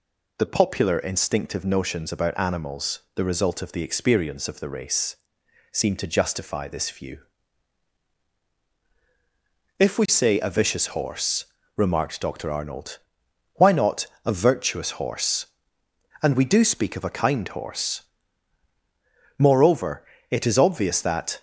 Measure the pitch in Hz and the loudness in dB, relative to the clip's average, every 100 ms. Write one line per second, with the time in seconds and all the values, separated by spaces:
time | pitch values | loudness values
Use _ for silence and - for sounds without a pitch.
0 | _ _ _ - 107 - 180 - 104 85 | _ _ _ -6 -2 2 2 4 2 2
1 | 92 95 - 110 - 95 95 98 90 85 | -2 -2 0 -2 -2 -4 0 0 0 -6
2 | 80 78 85 - 92 87 76 71 - - | -6 -4 -2 0 -2 -2 -6 -6 -8 -8
3 | _ - 92 87 95 - 90 90 80 - | _ -4 -2 0 0 -2 -8 -6 -6 -2
4 | 127 110 78 69 - - 73 67 65 - | 2 2 2 -6 -10 -8 -10 -8 -6 -4
5 | - - _ _ _ _ _ - 107 95 | -4 -10 _ _ _ _ _ -2 -2 -2
6 | 87 98 90 104 - 73 71 - - - | 0 0 0 -4 -8 -8 -8 -8 -8 -8
7 | 65 69 _ _ _ _ _ _ _ _ | -14 -14 _ _ _ _ _ _ _ _
8 | _ _ _ _ _ _ _ _ _ _ | _ _ _ _ _ _ _ _ _ _
9 | _ _ _ _ _ _ _ _ 196 - | _ _ _ _ _ _ _ _ 2 4
10 | 214 - 120 104 101 98 104 92 - - | 2 2 2 2 0 0 0 0 -4 -4
11 | 65 - - - - _ _ - 98 82 | -8 -6 -6 -6 -10 _ _ -2 2 2
12 | 73 - 82 - 80 76 73 69 - - | -2 -4 -6 -6 -6 -6 -6 -10 -12 -18
13 | _ _ _ _ _ _ 190 165 104 - | _ _ _ _ _ _ 4 6 2 0
14 | - _ - 92 113 131 - 90 - - | -10 _ -4 2 2 2 -2 -4 -8 -6
15 | 64 57 - - - _ _ _ _ _ | -8 -4 -4 -4 -8 _ _ _ _ _
16 | _ - 151 127 127 214 220 - 107 - | _ 0 2 2 4 4 4 0 -2 -2
17 | 90 - 120 139 87 - 55 - - - | -6 0 0 0 -4 -8 -8 -8 -6 -8
18 | _ _ _ _ _ _ _ _ _ _ | _ _ _ _ _ _ _ _ _ _
19 | _ _ _ - 143 131 160 160 85 73 | _ _ _ 4 6 8 6 4 -4 -8
20 | - _ _ 123 120 110 170 170 95 - | -14 _ _ 0 2 4 4 4 -2 0
21 | 90 82 - - | -2 -2 -4 -10